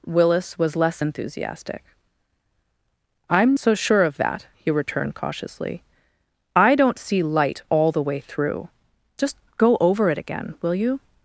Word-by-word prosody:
Willis 170 +1 +2
was 160 -2 0
less 165 -1 0
enthusiastic. 150 0 -7 1.5
"I'm 215 +10 +5
so 225 -4 +3
sure 205 0 +4
of 155 -5 0
that," - - -3
he 160 - -3
returned 150 -2 -2
cautiously. - - -8 0.7
"I 275 - +7
don't 270 -4 +3
see 195 -4 -1
light 155 -3 0
all 160 0 +4
the 155 -1 -1
way 140 0 -4
through. 145 0 -5 0.5
Just 280 +1 -2 0.2
go 230 +1 +5
over 190 +3 +3
it 150 - 0
again, - - -8
will 170 0 -1
you?" 250 +7 -1
170 Hz, 145 wpm, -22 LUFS, 155-220 Hz, 1.5 s, I